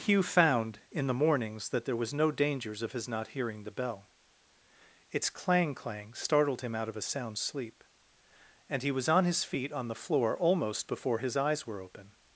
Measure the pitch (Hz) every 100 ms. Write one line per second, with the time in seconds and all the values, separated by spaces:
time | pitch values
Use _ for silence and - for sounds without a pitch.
0 | - 202 180 - 165 123 113 - _ 165
1 | 135 123 156 143 110 110 - 127 131 117
2 | 113 143 156 135 147 139 110 107 113 123
3 | 113 113 110 139 120 107 104 104 127 101
4 | 101 _ _ _ _ _ _ _ - _
5 | _ 147 - - - 180 165 131 120 107
6 | 104 117 - 151 147 123 120 113 110 107
7 | - 143 120 107 - 143 113 _ - _
8 | _ _ _ - - _ _ 143 139 131
9 | 127 170 175 165 - 143 139 147 120 113
10 | - 147 113 120 170 185 110 104 - 120
11 | 131 113 123 135 143 151 - 101 92 -
12 | 98 _ _